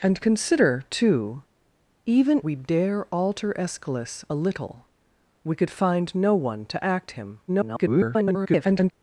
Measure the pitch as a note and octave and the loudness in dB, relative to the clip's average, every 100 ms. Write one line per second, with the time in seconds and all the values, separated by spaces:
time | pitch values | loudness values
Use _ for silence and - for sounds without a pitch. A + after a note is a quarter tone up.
0 | F#3+ F#3 A3+ A3 - E4 E3+ B2 - - | 0 0 2 0 2 4 4 2 -4 0
1 | A#3 C#3 G#2 C3 - _ _ _ _ _ | 2 2 0 -8 -16 _ _ _ _ _
2 | - A#3+ C4+ D4 D#3 C#3 C3 E3 F#3+ G3+ | 0 2 4 2 0 -6 -2 0 0 -2
3 | - F3 F#3+ G3+ G#3 - F3+ - - B2+ | -4 -2 -2 -2 -4 -4 -6 -6 -6 -6
4 | A#2 - - D3 F3+ F3+ C3 A#2+ _ _ | -6 -12 -6 -2 -2 -4 -10 -12 _ _
5 | _ _ _ _ D#3 D#3+ F3 - F#3 F3 | _ _ _ _ -6 -2 -2 2 0 2
6 | F3 F#3 G3 G3+ B2+ G#2+ G#2+ - F#3+ F#3 | 0 0 2 2 0 -6 -8 -6 -2 -4
7 | - B2+ G2+ G#2+ - F#3 A3 A3+ - C#3 | -6 -14 -14 -14 -2 -2 -2 -2 2 2
8 | - A#3 G3 F#3+ F#3+ D#3 G3 F#3+ F#3 _ | 2 2 0 0 2 2 2 2 2 _